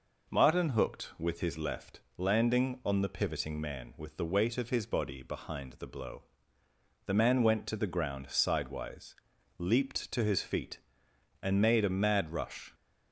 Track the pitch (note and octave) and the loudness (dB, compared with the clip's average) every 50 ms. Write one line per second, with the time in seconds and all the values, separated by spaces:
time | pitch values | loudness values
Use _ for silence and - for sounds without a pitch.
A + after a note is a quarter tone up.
0 | _ _ _ _ _ _ - G2+ B2 D3+ D#3+ F3+ F3 D#3 A#2+ A2 F#2+ - - - | _ _ _ _ _ _ 2 4 4 6 4 2 0 2 4 2 2 2 0 -10
1 | - - - - E2 E2+ E2 - G2 E2 D2 D2+ D#2 D2 C2 - - - - - | -14 -14 -8 -2 -2 -2 0 0 -2 -2 -2 -2 -4 -4 -4 -6 -10 -18 -20 -20
2 | _ _ _ - F2+ F#2+ G#2 A2+ A#2 A#2+ B2 B2 B2+ C3 B2+ - - G2+ G2 G2 | _ _ _ -2 0 2 4 4 4 4 2 2 2 0 -4 -4 -2 0 2 2
3 | G2 F#2+ - - G#2 E2 D#2 D2+ - D#2 D2+ D2+ D#2 D2 C#2+ C2 A#1+ A#1+ A#1 - | 0 0 0 -2 -2 -2 -2 -4 -4 -4 -4 -4 -4 -4 -6 -6 -10 -12 -10 -10
4 | D#2 D2+ - - E2+ E2 F2+ G2+ A2 A#2+ A#2 B2 A#2 - B2+ A#2+ G2+ - - E2 | -10 -10 -6 -6 -4 0 2 2 2 2 0 -4 -2 0 -2 -2 0 0 0 0
5 | D2 C2+ C2+ C2 B1 - D2 - - - D#2 C#2+ C2+ C2 - - D2 C2 - C#2 | 0 -2 -6 -10 -8 -8 -8 -8 -6 -6 -6 -6 -6 -10 -10 -12 -12 -10 -8 -8
6 | C2 A#1+ A#1 A#1+ _ _ _ _ _ _ _ _ _ _ _ _ _ _ _ _ | -8 -8 -10 -12 _ _ _ _ _ _ _ _ _ _ _ _ _ _ _ _
7 | _ - G2 G#2+ A2+ B2 B2+ C3 A#2 A2 A2 G#2+ G#2+ - A2 G2+ A2 F#2 E2 F2+ | _ 0 2 4 4 6 4 6 6 4 4 4 -2 -6 -4 -2 -2 -2 0 -2
8 | D#2 C#2+ C2+ C2+ C2+ - - - - F#2 E2 D2+ C#2+ C2 C2+ C2 A#1 - - - | -2 -2 -4 -8 -8 -6 -2 -2 0 2 0 0 0 -4 -6 -8 -8 -8 -10 -14
9 | - - - - _ _ _ _ _ _ _ - F2 F2+ A2 C3 C3+ C3+ - - | -18 -20 -20 -20 _ _ _ _ _ _ _ -4 2 4 4 4 2 0 -4 -8
10 | - - - B2 A2 G#2+ G2+ - - - - F2 C2 - - - _ _ _ _ | -8 -4 -2 0 0 2 0 -2 -2 -2 -4 -4 -4 -6 -14 -20 _ _ _ _
11 | _ _ _ _ _ _ _ _ - G2 G2 G2 G#2 A2+ A#2 A2+ G2+ F#2+ F#2 G2 | _ _ _ _ _ _ _ _ -2 2 4 4 4 4 4 4 2 2 2 2
12 | G#2 G#2+ G#2 G2+ F2+ D#2 D#2+ D#2 B1+ - - - - - - _ _ _ _ _ | 2 2 2 2 0 0 -2 -4 -4 -4 -8 -14 -14 -16 -20 _ _ _ _ _
13 | _ _ | _ _